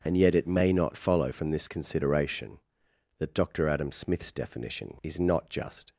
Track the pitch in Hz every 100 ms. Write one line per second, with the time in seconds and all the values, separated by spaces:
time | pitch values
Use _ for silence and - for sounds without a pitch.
0 | 80 90 92 82 82 92 92 92 78 -
1 | - 87 65 - 78 78 - 87 76 78
2 | 69 73 71 - 53 - _ _ _ _
3 | _ _ 76 - 85 - 78 73 71 -
4 | - 87 - - 62 - 57 - 50 -
5 | 78 80 87 85 - - 71 - -